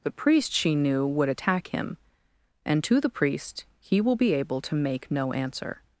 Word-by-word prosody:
The - - -3
priest 300 -3 +3
she 165 -4 +2
knew 140 -2 +1
would 140 0 +1
attack 185 +7 0
him, - - -6 0.7
and 150 0 +1
to 245 +3 +4
the 295 0 0
priest 145 - -3
he 195 0 +1
will 250 +3 +3
be 240 -1 +3
able 140 -2 -2
to 155 - -5
make 140 -3 -3
no 135 -3 -1
answer. 135 0 -6
150 Hz, 190 wpm, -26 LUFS, 135-210 Hz, 0.7 s, to